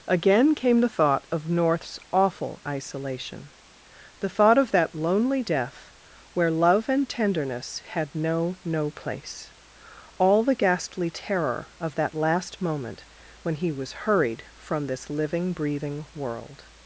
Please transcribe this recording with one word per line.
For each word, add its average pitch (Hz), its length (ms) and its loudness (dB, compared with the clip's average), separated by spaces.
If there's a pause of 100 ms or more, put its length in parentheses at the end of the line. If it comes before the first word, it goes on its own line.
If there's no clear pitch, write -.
Again 202 480 4
came 240 260 2
the 233 80 2
thought 147 440 2
of 160 180 -4
North's 170 500 0 (140)
awful 180 520 0
isolation; 139 840 -8 (680)
the 196 80 -2
thought 214 280 6
of 262 140 2
that 170 240 2
lonely 214 480 0
death 135 480 -4 (440)
where 165 180 2
love 175 360 4
and 269 200 0
tenderness 151 720 -2
had - 340 -6
no 165 480 -2
no 156 280 -2
place; - 600 -10 (640)
all 202 280 4
the 269 100 2
ghastly 180 560 0
terror 160 680 -4
of 160 140 -4
that 156 180 -2
last 160 480 -2
moment 151 460 -4 (340)
when 165 140 -2
he 160 160 -2
was 135 340 -8
hurried 147 400 2 (100)
from 151 300 -4
this 131 240 -6
living 170 460 -2
breathing 147 500 -4 (100)
world! 127 520 -8 (200)